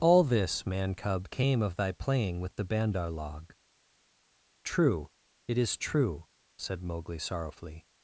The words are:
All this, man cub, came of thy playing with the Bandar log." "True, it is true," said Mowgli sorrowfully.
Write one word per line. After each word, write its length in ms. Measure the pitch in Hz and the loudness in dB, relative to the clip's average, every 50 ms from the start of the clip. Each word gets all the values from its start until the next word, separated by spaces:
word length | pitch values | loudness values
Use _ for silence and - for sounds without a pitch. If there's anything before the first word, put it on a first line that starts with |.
All 220 | - 165 175 180 170 | 8 8 8 8 8
this, 420 | 131 120 107 98 - - - - | 6 4 4 4 2 -2 -4 -4
man 300 | - 92 95 95 95 92 | -2 -2 0 0 -2 -2
cub, 360 | - - 104 98 92 95 - | -2 -2 -2 -2 -2 -2 -6
came 320 | - - 131 139 135 120 | -2 0 2 2 4 2
of 140 | 110 98 90 | 2 0 0
thy 160 | - 101 95 | -2 -2 -2
playing 480 | 90 _ - - 135 131 110 92 87 87 | -2 _ -2 -2 0 0 0 0 -2 -2
with 160 | 90 90 _ | -4 -4 _
the 80 | - 101 | -6 -4
Bandar 460 | 92 110 110 110 107 95 92 85 85 | -2 0 0 0 0 0 0 -2 -4
log." 440 | 82 80 76 76 76 78 80 - - _ _ _ _ _ _ _ _ _ _ _ _ _ _ _ _ _ _ _ _ _ _ | -4 -6 -6 -8 -8 -12 -14 -16 -20 _ _ _ _ _ _ _ _ _ _ _ _ _ _ _ _ _ _ _ _ _ _
"True, 460 | - - - 170 135 95 78 78 - _ _ _ _ _ _ _ | -4 2 4 4 4 4 2 -4 -8 _ _ _ _ _ _ _
it 120 | - 120 | -2 0
is 180 | 120 120 - - | 0 0 -2 -2
true," 500 | - - - - 151 131 98 80 76 80 _ _ _ _ _ _ | -6 -6 -2 0 2 2 2 -2 -6 -10 _ _ _ _ _ _
said 240 | - - - 95 90 | -14 -8 -8 -8 -6
Mowgli 360 | 92 87 85 82 80 87 85 | -4 -6 -6 -6 -6 -8 -8
sorrowfully. 680 | 80 - - 95 85 82 78 - - - 80 80 80 _ _ _ _ | -8 -6 -6 -4 -4 -6 -6 -10 -12 -14 -14 -14 -14 _ _ _ _